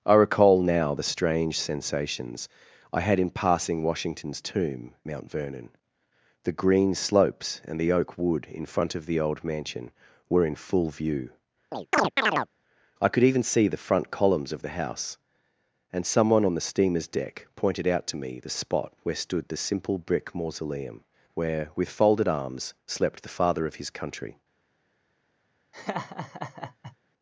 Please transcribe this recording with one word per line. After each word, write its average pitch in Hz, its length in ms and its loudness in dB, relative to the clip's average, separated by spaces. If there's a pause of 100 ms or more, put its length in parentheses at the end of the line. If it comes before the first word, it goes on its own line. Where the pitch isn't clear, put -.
I 104 120 6
recall 101 480 8
now 85 320 2
the 73 80 -6
strange 80 560 0
sensations 71 880 -6 (420)
I 82 100 -2
had 95 180 2
in 90 100 2
passing 85 540 0
Washington's 80 580 -4
tomb 67 540 -4 (100)
Mount 76 240 -10
Vernon. 69 400 -8 (760)
The 90 60 -2
green 95 440 4
slopes - 680 2
and 80 160 -8
the 82 120 2
oak 87 260 0
wood 87 320 0
in 80 160 -10
front 85 300 -2
of 80 100 -8
the 82 140 -2
old 76 240 -2
mansion 76 480 -6 (360)
were 90 160 4
in 76 120 0
full 87 340 0
view. 73 400 -4 (1700)
I 98 60 4
could 117 160 4
even 131 180 4
see 110 280 2
the 80 80 -2
front - 340 0
columns 82 400 2
of 76 120 -8
the 76 120 -8
house, 71 400 -6 (760)
and 90 120 -4
someone 110 380 4
on 92 120 2
the 78 120 -4
steamer's 90 400 2
deck - 480 -8
pointed 92 320 0
out 90 200 0
to - 100 -8
me 64 240 -8
the - 80 -14
spot - 420 -4 (120)
where 85 120 -2
stood 82 320 -4
the 80 100 -6
simple 98 400 -4
brick 85 380 -2
mausoleum 73 680 -6 (300)
where 80 420 -2
with 90 100 0
folded 107 400 2
arms 67 460 -4 (120)
slept - 380 -4
the - 60 -14
Father 82 360 0
of 78 100 -6
his - 140 -10
Country. 65 500 -10 (2750)